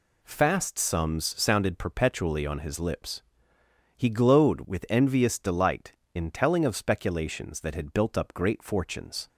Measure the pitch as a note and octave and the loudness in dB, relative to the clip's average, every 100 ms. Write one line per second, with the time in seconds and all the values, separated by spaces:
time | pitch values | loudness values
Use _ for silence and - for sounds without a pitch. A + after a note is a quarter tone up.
0 | _ _ - - D3 F#3+ - - - F2 | _ _ -20 0 2 2 -4 -4 -2 0
1 | D#2+ D#2+ - - - G#2 F#2+ F2 F2+ - | 0 -2 -4 -2 2 2 2 -2 -8 0
2 | B2+ - F2 D2+ D2 D2 D2+ C#2+ E2+ D2 | 0 0 -2 -2 -2 -4 -6 -4 -4 -4
3 | - - _ _ _ _ _ _ _ _ | -10 -14 _ _ _ _ _ _ _ _
4 | B2 A2 B2 C#3+ D3 E2 - F#2 - A#2 | -2 4 6 8 6 2 -6 -8 0 2
5 | C3+ C3 A#2+ - G2+ F2 F#2 C2 - _ | 2 2 0 0 -4 0 0 0 -12 _
6 | _ F2+ E2 - C#3 F3 D3 G2 - B2 | _ -6 -6 -2 0 2 0 0 -2 0
7 | G#2 E2 D#2 - - - D#2 D2+ D2 G#2 | 0 -2 -4 -6 -10 -8 -6 -6 -2 0
8 | G#2+ - - - F#2 - - G2+ E2+ - | 0 -2 -6 -2 -2 -2 -2 -4 -4 -8
9 | - - - | -10 -12 -12